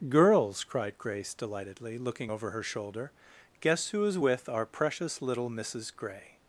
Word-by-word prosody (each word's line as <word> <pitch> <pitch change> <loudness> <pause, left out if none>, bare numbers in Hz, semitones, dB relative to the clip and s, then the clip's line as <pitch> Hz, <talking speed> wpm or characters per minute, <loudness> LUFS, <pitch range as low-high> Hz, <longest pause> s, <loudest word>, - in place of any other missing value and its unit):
"Girls!" 155 - +8
cried - - -3
Grace 100 -1 -5
delightedly, 105 +1 -8
looking 120 -2 -4
over 110 0 -4
her 110 - -4
shoulder, 110 +6 -6 0.5
"guess 165 +1 +4
who 210 -1 +1
is 200 -3 +2
with 130 -6 +3
our 110 -1 0
precious 155 +7 -1
little 125 -2 -1
Missus 115 0 -6
Gray?" - - -11
120 Hz, 155 wpm, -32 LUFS, 110-150 Hz, 0.5 s, Girls